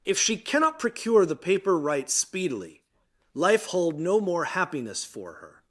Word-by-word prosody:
If 390 -1 -1
she 225 -1 +4
cannot 310 +9 +1
procure 225 -3 +3
the 155 -2 -4
paper 190 +2 +1
right 145 -3 -3
speedily, 180 - -2 0.5
life 210 +5 +2
hold 170 -4 -1
no 185 +6 +2
more 175 -6 -2
happiness 150 - -4
for - - -15
her. - - -21
185 Hz, 160 wpm, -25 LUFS, 155-220 Hz, 0.5 s, she